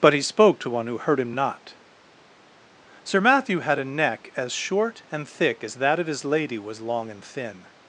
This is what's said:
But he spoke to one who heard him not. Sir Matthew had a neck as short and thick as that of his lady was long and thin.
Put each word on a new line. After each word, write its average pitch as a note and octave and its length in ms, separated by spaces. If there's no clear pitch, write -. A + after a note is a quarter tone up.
But D3 120
he C#3+ 80
spoke F#3 400
to - 80
one A#2 180
who A#2 100
heard C#3+ 220
him A#2+ 160
not. C3 420
Sir - 160
Matthew A#3+ 400
had C#3 180
a C3+ 60
neck C3+ 520
as B2+ 160
short G#3+ 580
and D3+ 180
thick C#3 340
as G#2+ 120
that C#3 260
of E3 60
his D3 180
lady C#3 340
was G#2 220
long A2+ 300
and G2+ 140
thin. G2+ 420